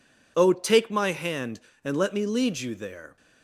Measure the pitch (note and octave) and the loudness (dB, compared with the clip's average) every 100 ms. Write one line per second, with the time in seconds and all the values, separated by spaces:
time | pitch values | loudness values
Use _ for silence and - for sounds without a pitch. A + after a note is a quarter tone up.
0 | _ _ _ E3 F#3 F3+ - A3+ A3+ G#3 | _ _ _ 4 4 4 4 4 4 -2
1 | G3 D3 E3+ D3+ B2 A2 _ _ C#3 C#3+ | -2 -2 -6 -6 -8 -10 _ _ -6 -2
2 | B2 G3+ G#3 A3+ B3+ C#3+ B2 G#2 G#2 F2 | 0 -2 -2 0 -2 -2 -8 -8 -12 -14
3 | D#2 _ _ _ | -20 _ _ _